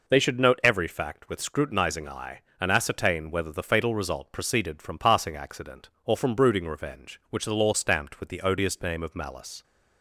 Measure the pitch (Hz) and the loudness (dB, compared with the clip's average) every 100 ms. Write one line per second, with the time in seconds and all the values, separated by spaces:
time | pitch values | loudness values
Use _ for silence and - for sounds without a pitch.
0 | _ 135 143 123 127 127 120 98 85 - | _ 4 4 4 4 6 4 4 -2 -4
1 | 76 - - - - - 143 101 87 80 | -8 -10 -12 -8 -4 -2 0 0 0 -2
2 | 73 67 64 76 _ _ 92 107 - - | -10 -12 -12 -14 _ _ 0 2 0 0
3 | 104 85 78 82 80 80 - 110 117 107 | 0 0 -2 -4 -4 -8 0 0 2 -2
4 | 90 73 - - - 123 85 78 - 80 | -2 -4 -6 -8 -2 -2 -2 -8 -12 0
5 | 113 107 - 76 71 - 73 65 - _ | 4 4 2 -10 -12 -14 -14 -16 -20 _
6 | - 110 135 113 131 101 82 76 76 67 | -2 0 0 4 4 4 -2 -8 -10 -12
7 | 65 - _ 110 - 107 107 104 - 85 | -20 -20 _ -6 -2 2 2 2 2 0
8 | 73 - 95 85 95 95 95 - 92 82 | 0 -12 -12 -4 0 0 0 -2 -4 -4
9 | 80 87 73 64 - - _ _ _ _ | -6 -6 -8 -10 -16 -18 _ _ _ _